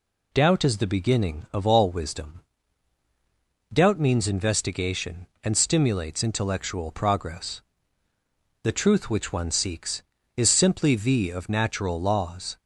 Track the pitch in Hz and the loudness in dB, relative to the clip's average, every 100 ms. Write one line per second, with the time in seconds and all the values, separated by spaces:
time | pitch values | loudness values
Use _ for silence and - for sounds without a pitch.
0 | _ _ _ 131 156 185 143 104 101 101 | _ _ _ 2 4 4 2 0 -2 0
1 | 101 127 92 78 - 104 101 113 98 87 | 2 2 0 -4 -8 -4 4 4 4 0
2 | 76 - 76 85 _ _ _ _ _ _ | -6 -8 -12 -18 _ _ _ _ _ _
3 | _ _ _ _ _ _ _ - 190 185 | _ _ _ _ _ _ _ 4 4 4
4 | 143 123 101 98 107 104 - 95 92 92 | 2 2 2 0 0 0 -2 -4 -4 -4
5 | - 87 90 _ 110 107 - 165 135 95 | -8 -12 -18 _ -4 0 2 2 2 0
6 | 78 - 113 - 98 95 - 95 80 - | -4 -4 -4 -2 -2 -2 -4 -6 -6 -2
7 | 107 101 85 85 - - _ _ _ _ | 0 0 -2 -10 -12 -14 _ _ _ _
8 | _ _ _ _ _ _ 113 - 202 202 | _ _ _ _ _ _ -4 0 2 2
9 | - 107 - 90 85 - 95 85 - - | 0 -4 -2 -4 -2 -2 -4 -6 -8 -10
10 | _ _ _ - 113 - 185 185 156 117 | _ _ _ 0 2 4 4 4 2 2
11 | 113 131 90 90 90 107 110 - 95 85 | 2 2 0 -4 -4 0 0 -2 -4 -2
12 | 92 104 85 90 - - | 0 0 -2 -8 -12 -12